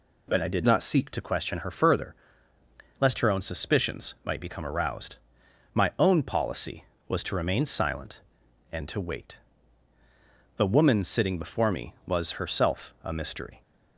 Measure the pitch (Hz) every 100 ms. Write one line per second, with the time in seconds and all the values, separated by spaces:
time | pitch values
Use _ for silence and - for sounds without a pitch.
0 | _ _ - 95 85 92 117 113 - 143
1 | - - - 87 - - 92 - 165 131
2 | - - _ _ _ _ _ - _ _
3 | 131 - 113 95 - 110 - 147 - -
4 | - - - 78 87 - 73 80 80 53
5 | - - _ _ _ _ _ 110 95 -
6 | 190 175 139 82 62 - - - - _
7 | _ 90 - 92 85 101 151 - 76 69
8 | - - _ _ _ _ _ 82 73 104
9 | 85 65 - - _ _ _ _ _ _
10 | _ _ _ _ _ - 98 120 156 110
11 | 92 - 95 87 80 - 110 80 58 -
12 | - 87 85 - 90 - 110 - - _
13 | - 80 76 - 62 - _ _ _